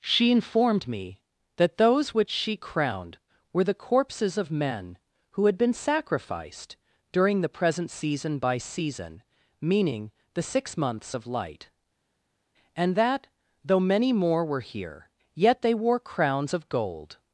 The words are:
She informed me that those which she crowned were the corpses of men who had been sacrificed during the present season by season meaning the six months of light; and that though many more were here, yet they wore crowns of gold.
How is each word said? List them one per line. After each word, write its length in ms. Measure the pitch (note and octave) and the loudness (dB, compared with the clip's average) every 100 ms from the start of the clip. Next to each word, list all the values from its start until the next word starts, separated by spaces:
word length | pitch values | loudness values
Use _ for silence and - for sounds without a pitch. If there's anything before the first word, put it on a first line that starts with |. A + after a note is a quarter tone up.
She 280 | - - A#3+ | -2 2 4
informed 560 | A#3+ - A3+ A#3+ G#3 B2+ | 4 2 2 2 2 -2
me 340 | G#2+ F#2 G2 _ _ _ - | -8 -8 -14 _ _ _ 0
that 200 | E3+ - | 0 6
those 340 | A3+ C4+ D4 | 4 4 2
which 200 | A3+ G#3 | 0 0
she 260 | - - G#3+ | -2 -4 -6
crowned 640 | - E3+ C#3 F#2+ F2 - _ _ _ | -4 -2 -2 -2 -10 -16 _ _ _
were 100 | F3 | 0
the 120 | F#3+ | 0
corpses 600 | - - B3+ C4+ - G3+ | 0 2 2 2 -2 -2
of 140 | G#3 D#3 | -2 -4
men 480 | D3+ C#3+ A2 F2+ F2+ _ _ _ | -2 -2 -4 -10 -16 _ _ _
who 140 | - | 0
had 140 | G#3 F#3 | 2 4
been 160 | A#3+ | 0
sacrificed 1000 | A#3+ - D4+ - C#3+ - E2+ D#2 - - - _ _ _ | 2 -2 -2 -2 -4 -4 -8 -8 -16 -18 -20 _ _ _
during 300 | F3+ F#3+ G3+ | 0 2 2
the 140 | E3 | -2
present 360 | - F3 D#3+ E3+ | 0 0 0 -6
season 480 | - D#3 C#3+ D#3+ C#3+ | -4 -4 -2 -2 -2
by 180 | B2+ B2+ | 0 -2
season 640 | - - D#3 B2 E2 D#2+ _ _ _ _ | -4 -6 -6 -6 -12 -14 _ _ _ _
meaning 500 | D#3 G3+ F3 A2+ G#2+ _ _ | 0 2 2 -2 -10 _ _
the 100 | - | -8
six 360 | - C4+ - - | -4 -4 -4 -4
months 360 | C3+ A2+ - | -4 -4 -8
of 140 | B2 A2+ | -10 -6
light; 440 | B2 F2 D2+ - _ _ _ _ _ _ _ _ _ _ - | -6 -6 -12 -20 _ _ _ _ _ _ _ _ _ _ -2
and 180 | F3+ | 0
that 300 | F#3 A#3 C4+ - _ _ _ | 2 2 0 -8 _ _ _
though 140 | C#3+ F#3+ | 0 2
many 340 | F#3 G3+ B3+ | 4 2 2
more 320 | A3+ E3+ E3 | 2 2 2
were 160 | E3 C#3 | 0 -4
here, 480 | - A2 F2 D2+ _ _ _ | -4 -8 -8 -12 _ _ _
yet 300 | - G#3 B3 | 2 2 4
they 120 | A#3 | 0
wore 260 | A3+ A#3 A#3+ | 2 0 0
crowns 520 | - - D3 C3+ C#3+ | -2 0 2 2 0
of 160 | F3 - | -4 -2
gold. 480 | B2+ G#2 D#2+ D#2 - _ | -2 -2 -6 -14 -20 _